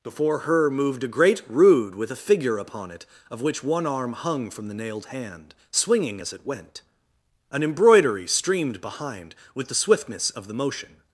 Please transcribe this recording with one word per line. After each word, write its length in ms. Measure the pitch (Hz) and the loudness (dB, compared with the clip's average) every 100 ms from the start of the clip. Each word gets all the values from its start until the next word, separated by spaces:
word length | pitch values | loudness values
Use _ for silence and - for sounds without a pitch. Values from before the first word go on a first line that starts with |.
Before 360 | 120 - 151 147 | -14 -2 0 0
her 300 | 143 165 151 | 2 2 2
moved 320 | 135 143 131 | 2 0 0
a 40 | 123 | -6
great 360 | 113 175 214 - | 4 4 4 -2
rood, 460 | 117 196 143 101 | 6 8 8 2
with 140 | 95 110 | -6 -6
a 60 | |
figure 420 | 127 - 202 127 107 | -6 2 2 2 -4
upon 320 | 98 110 92 | -6 -12 -12
it, 160 | 85 - _ _ | -16 -20 _ _
of 120 | 113 | -4
which 220 | 143 139 | -4 -4
one 220 | 131 165 | -2 -2
arm 280 | 160 135 123 | -2 -4 -6
hung 360 | 117 165 147 107 | -4 -4 -4 -6
from 180 | - 104 | -10 -12
the 60 | |
nailed 340 | 107 113 107 - | -10 -8 -10 -12
hand, 460 | 131 113 85 78 - _ | -12 -12 -14 -20 -20 _
swinging 480 | - - 233 139 98 | -4 2 0 0 -6
as 140 | 87 | -10
it 140 | 95 120 | -10 -10
went; 360 | 123 80 - _ _ _ _ _ _ _ | -10 -12 -20 _ _ _ _ _ _ _
an 120 | 139 | -2
embroidery 640 | 151 147 226 214 143 98 92 | -2 6 8 8 6 -2 -4
streamed 520 | - - 190 143 98 | -4 -2 -2 -2 -6
behind 560 | 104 - 147 101 82 - - | -10 -10 -10 -12 -16 -20 -14
with 140 | 131 127 | -10 -6
the 60 | |
swiftness 560 | - - 208 - 98 - | -4 2 2 2 -8 -6
of 180 | 120 101 | -8 -10
the 60 | |
motion. 480 | 113 139 - - - _ | -4 -4 -6 -14 -20 _